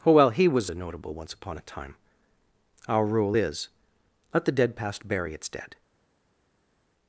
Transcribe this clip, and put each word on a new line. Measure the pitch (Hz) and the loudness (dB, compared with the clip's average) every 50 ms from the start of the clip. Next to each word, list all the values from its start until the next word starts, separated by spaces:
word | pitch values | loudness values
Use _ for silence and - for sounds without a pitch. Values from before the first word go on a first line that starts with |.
| - | 6
"Oh, | 165 | 8
well, | 160 151 139 123 | 8 8 8 6
he | 110 151 185 | 4 2 2
was | 175 139 123 104 | 4 4 2 0
a | 90 82 | -2 -6
notable | 87 90 85 82 78 71 78 78 | -8 -8 -10 -10 -10 -10 -10 -10
once | 80 80 80 - | -10 -10 -12 -14
upon | _ - 95 82 | _ -12 -12 -10
a | 73 | -12
time. | - - - 80 69 69 71 _ _ _ _ _ _ _ _ _ _ _ _ _ _ _ _ _ - | -12 -14 -14 -12 -12 -14 -16 _ _ _ _ _ _ _ _ _ _ _ _ _ _ _ _ _ -6
Our | - 113 110 107 | -2 0 0 2
rule | 104 110 113 104 98 104 | 2 2 2 2 2 2
is, | 113 98 78 73 - - - _ _ _ _ _ _ _ _ _ _ _ _ | 2 0 0 -4 -8 -12 -14 _ _ _ _ _ _ _ _ _ _ _ _
'Let | - 165 - | -4 -2 -2
the | - | 0
dead | 143 131 123 117 104 | 2 2 2 2 0
past | - 113 101 101 - - | -4 -6 -6 -6 -10 -6
bury | 98 104 92 85 82 78 | -4 -4 -4 -4 -6 -8
it's | - - - | -10 -12 -12
dead.'" | - - - - - _ _ _ _ _ _ _ _ _ _ _ _ _ _ _ _ _ _ _ _ _ _ _ _ _ _ | -12 -12 -14 -16 -20 _ _ _ _ _ _ _ _ _ _ _ _ _ _ _ _ _ _ _ _ _ _ _ _ _ _